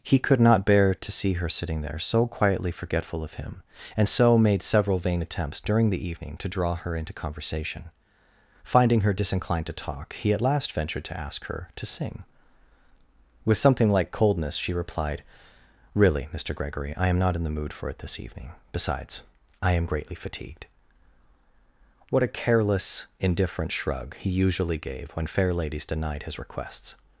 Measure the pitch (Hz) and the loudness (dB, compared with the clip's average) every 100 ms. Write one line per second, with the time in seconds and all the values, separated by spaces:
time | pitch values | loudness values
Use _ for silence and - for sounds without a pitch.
0 | - 135 - 131 117 107 95 101 98 92 | 2 2 4 6 8 6 6 6 6 2
1 | - - 98 87 85 - 85 80 76 80 | -2 0 0 0 -2 -4 -4 -4 -4 -4
2 | - 113 120 - 104 92 90 - - 82 | 0 2 0 2 2 2 -2 -6 -2 -2
3 | - 82 78 - - - _ - - - | -2 -8 -6 -8 -10 -12 _ -20 -8 0
4 | 101 - 120 117 110 98 - 107 98 92 | 2 6 6 6 6 4 4 2 2 0
5 | 90 87 82 - 76 - - 110 113 98 | 0 0 -2 -4 -4 -4 0 2 4 2
6 | 87 82 73 78 90 95 87 85 87 82 | -4 -8 -10 -8 -6 -2 -2 -2 -4 -4
7 | 78 - 78 73 - 80 78 - 80 _ | -6 -6 -8 -4 -4 -4 -6 -8 -14 _
8 | _ _ _ _ _ _ - 131 120 117 | _ _ _ _ _ _ 2 4 6 4
9 | 101 95 98 92 - 85 80 - - 69 | 2 0 0 -2 -2 -4 -4 -8 -8 -8
10 | 78 - 104 101 123 143 - - 78 - | -10 -4 -2 0 0 0 -2 -6 -4 -6
11 | - - 71 - - - - - - - | -8 -10 -8 -8 -8 -10 -10 -6 -4 -2
12 | 147 - - _ _ _ _ _ _ _ | -4 -10 -16 _ _ _ _ _ _ _
13 | _ _ _ _ - 107 139 131 110 98 | _ _ _ _ 0 4 4 4 4 4
14 | 87 - 107 95 73 - - 87 85 - | 0 2 2 2 -2 -4 -4 -4 -4 -4
15 | 76 71 - - - _ _ _ _ 104 | -4 -6 -10 -20 -20 _ _ _ _ 4
16 | 98 71 76 87 - 76 71 71 71 - | 4 4 -6 -8 -6 -4 -6 -6 -8 0
17 | 92 90 92 85 80 76 76 - 71 - | 2 4 2 0 -2 -2 -6 -6 -10 -8
18 | - - - - 60 - _ - - 67 | -8 -8 -8 -12 -14 -16 _ 0 0 0
19 | 67 - - _ _ _ 92 87 85 78 | -4 -8 -8 _ _ _ 2 2 2 -4
20 | - - - - - - - _ _ _ | -6 -12 -10 -10 -12 -16 -20 _ _ _
21 | _ _ _ _ _ _ _ _ _ _ | _ _ _ _ _ _ _ _ _ _
22 | _ 131 123 - - 117 104 98 - - | _ 0 0 -2 2 4 4 2 2 0
23 | - _ 95 87 92 - 80 - - 65 | -2 _ 0 2 0 -2 -4 -4 -4 -6
24 | 62 - 98 90 95 87 85 78 - 65 | -8 -6 -2 2 2 2 -2 -2 -6 -10
25 | - - 80 - 92 87 78 76 - 80 | -8 -6 -2 0 2 0 -2 -4 -4 -4
26 | 78 73 - - - - 62 - - - | -4 -6 -8 -10 -10 -10 -10 -8 -10 -12
27 | _ _ | _ _